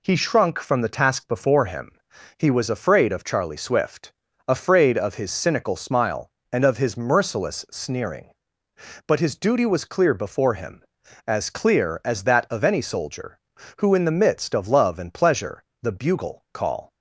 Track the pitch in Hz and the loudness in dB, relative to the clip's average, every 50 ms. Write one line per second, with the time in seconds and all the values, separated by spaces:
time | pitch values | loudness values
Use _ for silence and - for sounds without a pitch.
0 | _ - 185 156 - - - 226 196 170 - - - - 143 123 117 107 - - | _ 0 0 0 0 2 4 4 4 4 0 -6 -2 -2 0 0 0 -4 0 2
1 | 139 131 131 - _ _ 117 - - 139 143 147 120 90 - 69 60 53 _ _ | 2 2 2 -2 _ _ -6 -2 2 2 4 4 2 0 -4 -10 -12 -14 _ _
2 | _ _ _ - - - _ _ - 151 123 123 110 110 107 - - 180 202 196 | _ _ _ -20 -20 -20 _ _ 0 2 2 2 0 0 -4 -2 2 4 4 4
3 | 131 104 95 90 - - - 104 92 78 76 78 - - 123 110 - - - - | 4 2 0 -4 -6 -4 -2 -2 -2 -4 -8 -12 -4 0 0 0 0 0 -8 -20
4 | - - _ _ _ _ _ _ _ - 131 - - - 185 185 156 131 117 104 | -20 -20 _ _ _ _ _ _ _ -2 -2 -2 2 4 6 6 6 6 4 2
5 | 92 104 - - 107 90 - - - 175 156 120 - - 92 - - - 127 123 | -2 -4 -4 -6 -8 -8 -6 -2 -2 -2 -2 -2 -4 -4 -6 -6 -4 -2 0 0
6 | 117 101 78 58 - _ _ _ _ _ - 123 135 139 120 - 135 120 98 120 | 0 0 -4 -8 -10 _ _ _ _ _ -2 2 2 2 2 2 -2 -2 -2 -6
7 | 117 120 147 196 185 - - 110 90 76 71 - - _ - - - - 127 127 | -2 0 0 0 0 0 -4 -6 -6 -6 -8 -10 -14 _ -14 -12 -8 -6 -6 -4
8 | 117 95 76 60 - _ _ _ _ _ _ _ _ _ _ _ - - - - | -4 -6 -8 -10 -16 _ _ _ _ _ _ _ _ _ _ _ -20 -20 -20 -20
9 | _ - 151 143 170 151 - _ - 208 247 240 240 226 185 156 - _ - - | _ 0 0 2 2 -2 -2 _ 0 0 2 2 2 0 0 -2 -4 _ 0 2
10 | 185 160 120 90 107 98 - - 135 127 110 - 85 - - - _ _ _ _ | 2 2 2 0 -4 -6 -2 0 2 2 0 -2 -8 -14 -14 -20 _ _ _ _
11 | _ - - - _ - 110 107 101 - - - - 220 214 139 95 82 82 - | _ -20 -20 -12 _ -2 -2 -2 -2 -6 -8 -2 0 2 2 2 0 -2 -4 -6
12 | - 117 117 98 98 123 123 120 - _ 117 107 113 180 208 156 - - - 95 | -4 -6 -6 -2 0 2 2 2 0 _ -4 0 0 0 0 0 -4 -4 -6 -6
13 | 78 73 - - - - - _ _ _ _ - - - - - - 202 196 185 | -6 -6 -10 -12 -14 -14 -16 _ _ _ _ -20 -20 -20 -6 -2 2 2 2 2
14 | 175 165 160 175 214 180 - - - - - 110 95 104 131 143 117 92 82 85 | 2 0 2 2 2 2 2 -2 -6 -4 -4 -4 0 2 4 4 4 2 0 -4
15 | 87 87 _ - 170 170 143 - 101 73 - - _ _ _ _ - 117 101 92 | -12 -12 _ 2 2 2 2 0 -4 -8 -12 -14 _ _ _ _ -6 -6 -6 -2
16 | 123 156 185 - 92 73 67 - _ _ _ - 101 78 62 - - - _ _ | -2 -2 -2 -2 -4 -8 -10 -12 _ _ _ -4 -4 -2 -2 -4 -10 -16 _ _